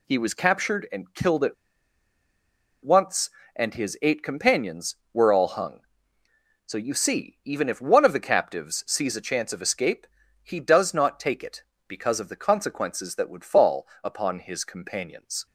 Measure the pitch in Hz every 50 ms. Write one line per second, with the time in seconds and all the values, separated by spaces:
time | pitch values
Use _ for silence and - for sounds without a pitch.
0 | _ _ 139 123 113 110 - - - 180 190 185 - - 208 202 - - - 98
1 | 92 _ _ - - 185 160 147 139 - - _ _ _ _ _ _ _ _ _
2 | _ _ _ _ _ _ _ _ _ _ _ _ _ _ _ _ - 135 175 196
3 | 185 185 - - - - _ - - _ _ - 117 107 - 120 107 95 - -
4 | - 151 156 151 - - 139 151 - 247 254 165 113 92 80 85 - - - _
5 | _ _ _ 117 117 107 101 95 92 90 - - 92 76 62 - _ _ _ _
6 | _ _ _ _ _ _ _ _ _ _ _ _ _ - - 107 110 131 139 -
7 | - 285 262 160 - - _ _ _ 135 143 143 147 127 110 - 123 139 214 285
8 | 302 240 143 127 - - 117 92 - - - 85 76 76 - - - - - -
9 | 147 131 107 110 - - 135 123 110 - 107 90 92 - - - 123 160 226 -
10 | - _ _ _ _ _ _ _ _ - 185 170 127 - 156 180 196 175 - 160
11 | 143 139 - _ - 143 127 - - - - - _ _ _ _ _ _ 95 -
12 | - 120 113 107 101 85 95 _ - - 208 202 - - - - 107 87 - -
13 | - 90 - - 98 - 85 90 - - - 151 120 87 69 67 - _ - -
14 | - 101 _ - 107 92 92 87 - - 90 85 - - - 92 87 - - 98
15 | 90 78 71 57 _ _ - - - _